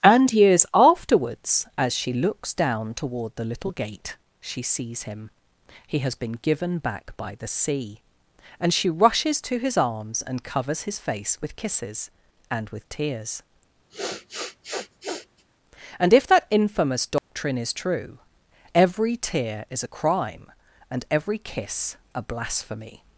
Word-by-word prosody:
And 245 +5 +9
years 195 -5 +9
afterwards 335 +3 +5
as 130 -3 +1
she 125 - -1
looks 125 - -2
down 115 -10 -1
toward 125 -6 -6
the 115 - -6
little 120 +12 -6
gate, 105 - -8 0.2
she 125 - -7
sees 120 -2 -2
him; 110 +1 -11 0.6
he 150 - -2
has 130 -3 -2
been 120 -3 -7
given 155 +9 -1
back - - -7
by - - -9
the - - -11
sea, 125 -8 -2 0.6
and 170 0 +2
she 185 - +3
rushes 230 - +4
to 250 -2 -3
his 265 +1 -2
arms 110 -1 0
and 125 -1 -6
covers 140 +3 -3
his 205 0 -5
face 105 - -3
with 150 - -8
kisses, 180 - -4 0.4
and 110 -2 -4
with 105 -1 -13
tears. 130 -8 -5 2.6
And 180 +4 +5
if 255 +3 +9
that 370 -3 +7
infamous 205 - +2
doctrine 145 -2 -3
is 120 0 -2
true, 180 -2 -4 0.5
every 190 +7 +4
tear 110 - -3
is 130 -1 -3
a - - -8
crime, - - -2 0.5
and 125 -1 -4
every 185 +9 0
kiss - - -5 0.2
a - - -5
blasphemy. - - -6
145 Hz, 140 wpm, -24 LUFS, 115-195 Hz, 2.6 s, And